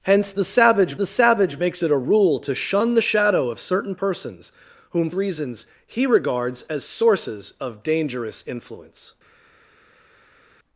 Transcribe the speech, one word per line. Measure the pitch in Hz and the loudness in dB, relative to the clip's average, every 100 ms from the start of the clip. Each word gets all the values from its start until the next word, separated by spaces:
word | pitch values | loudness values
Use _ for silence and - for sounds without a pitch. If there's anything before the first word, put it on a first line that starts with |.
Hence | - 202 196 | 4 2 2
the | 196 | -2
savage | 190 - 233 202 175 | 0 4 4 4 0
the | 143 202 | 0 -2
savage | - 233 202 185 135 | 2 4 4 0 0
makes | 175 - | -4 0
it | 165 | 0
a | 139 | 0
rule | 127 214 190 135 | 2 4 4 2
to | - | -2
shun | 131 - 196 233 | -4 0 0 2
the | 233 | 2
shadow | 220 214 208 180 127 | 2 2 2 2 0
of | 113 | -4
certain | - 185 226 | -2 -2 -2
persons | 185 196 175 123 90 - _ - - _ | -4 -4 -4 -8 -12 -16 _ -20 -20 _
whom | 170 165 | -2 -2
reasons | 180 202 156 135 117 - _ _ | -2 -4 -4 -6 -8 -14 _ _
he | 226 262 | -2 2
regards | 220 143 123 123 127 | 2 2 -2 -2 -6
as | - 156 | -8 -8
sources | - - 226 196 - 104 98 - | -6 2 2 2 -2 -8 -10 -8
of | 131 107 | -10 -6
dangerous | 156 160 151 123 113 - - | -2 -2 -2 -4 -8 -10 -10
influence. | 123 - 104 82 - - _ _ _ _ _ _ _ _ _ _ _ _ _ _ _ _ | -12 -12 -18 -16 -18 -18 _ _ _ _ _ _ _ _ _ _ _ _ _ _ _ _